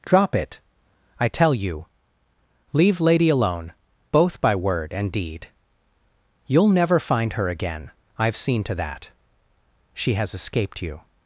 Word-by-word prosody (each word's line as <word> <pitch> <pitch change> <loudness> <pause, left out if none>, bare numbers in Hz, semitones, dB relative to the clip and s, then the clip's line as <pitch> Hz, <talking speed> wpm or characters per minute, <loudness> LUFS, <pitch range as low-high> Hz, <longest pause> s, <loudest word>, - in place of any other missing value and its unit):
"Drop 190 +1 +4
it, - - -4 0.6
I 120 - +2
tell 165 +2 +4
you. 90 - -5 0.9
Leave 180 +5 +4
lady 165 0 +4
alone, 90 - 0 0.4
both 170 +4 +3
by 105 - +3
word 90 -4 -3
and 100 +1 -4
deed. 85 -5 -7 1.0
You'll 165 +10 +5
never 175 -2 +4
find 115 -6 -1
her 100 -3 -2
again, 80 -5 -6 0.3
I've 110 0 0
seen 120 -3 0
to - - -4
that. - - -8 0.8
She - - 0
has - - -2
escaped 95 -1 -2
you." 80 -3 -9
110 Hz, 140 wpm, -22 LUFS, -, 1.0 s, You'll